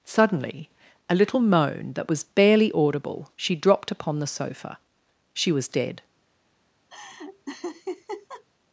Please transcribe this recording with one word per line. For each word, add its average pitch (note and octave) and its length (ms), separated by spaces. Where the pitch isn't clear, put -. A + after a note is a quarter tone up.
Suddenly, F3+ 640
a F3 40
little G#3 240
moan E3 540
that - 160
was D#3 140
barely G#3 500
audible, D3 640
she - 180
dropped F#3+ 360
upon D3+ 280
the D3 80
sofa. - 520
She - 180
was C#3 160
dead. B2 320